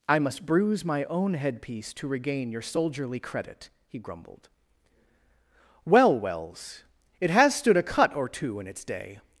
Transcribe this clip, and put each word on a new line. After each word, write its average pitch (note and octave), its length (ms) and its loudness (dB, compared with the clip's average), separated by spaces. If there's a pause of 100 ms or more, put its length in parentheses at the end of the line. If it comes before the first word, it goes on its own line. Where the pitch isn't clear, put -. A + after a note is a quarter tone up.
'I D3+ 100 6
must C#3 260 -2
bruise F#3 380 2
my D3 220 -2
own F#3 300 -2
headpiece B2+ 580 -6
to - 140 -10
regain C3+ 440 -4
your A2+ 100 -6
soldierly C3+ 580 -4
credit,' - 500 -8 (180)
he - 100 -14
grumbled. F2 520 -14 (1400)
'Well, F#3+ 340 8
wells, E2+ 640 -8 (380)
it F3+ 80 0
has C4 260 6
stood G#3 220 4
a F3 60 4
cut - 320 2
or C#3 120 -2
two A2+ 320 -6
in F#2+ 80 -10
its F#2+ 160 -14
day. G2 360 -10 (220)